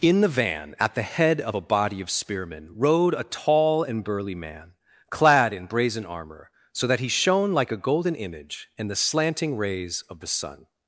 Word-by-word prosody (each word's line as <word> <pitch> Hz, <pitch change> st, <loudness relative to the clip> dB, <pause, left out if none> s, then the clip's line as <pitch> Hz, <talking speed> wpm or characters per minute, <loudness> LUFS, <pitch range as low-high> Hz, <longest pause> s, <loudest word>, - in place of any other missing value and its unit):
In 175 Hz, +4 st, +5 dB
the 210 Hz, -, +6 dB
van, 85 Hz, -, -2 dB
at -, -, +1 dB
the -, -, -1 dB
head 160 Hz, -1 st, +2 dB
of 110 Hz, -6 st, -5 dB
a -, -, -2 dB
body 100 Hz, +3 st, 0 dB
of 95 Hz, -2 st, -9 dB
spearmen, 85 Hz, -6 st, -4 dB
rode 160 Hz, +8 st, +3 dB
a 120 Hz, -, -3 dB
tall 155 Hz, +5 st, +2 dB
and 115 Hz, -7 st, -5 dB
burly 100 Hz, -1 st, -5 dB
man, 80 Hz, -1 st, -13 dB, 0.4 s
clad 145 Hz, -8 st, +6 dB
in 90 Hz, -3 st, -9 dB
brazen 115 Hz, +2 st, -1 dB
armor, 80 Hz, -3 st, -13 dB, 0.2 s
so 125 Hz, -, -2 dB
that 125 Hz, -1 st, +2 dB
he 130 Hz, -, -4 dB
shone 195 Hz, -, +3 dB
like 135 Hz, -8 st, +1 dB
a 115 Hz, -, -3 dB
golden 160 Hz, -, -1 dB
image 80 Hz, -, -11 dB
in 110 Hz, -, -6 dB
the 100 Hz, -, -6 dB
slanting 155 Hz, -, +1 dB
rays 95 Hz, -4 st, -4 dB
of -, -, -17 dB
the -, -, -15 dB
sun. -, -, -4 dB
115 Hz, 200 wpm, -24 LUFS, 95-155 Hz, 0.4 s, the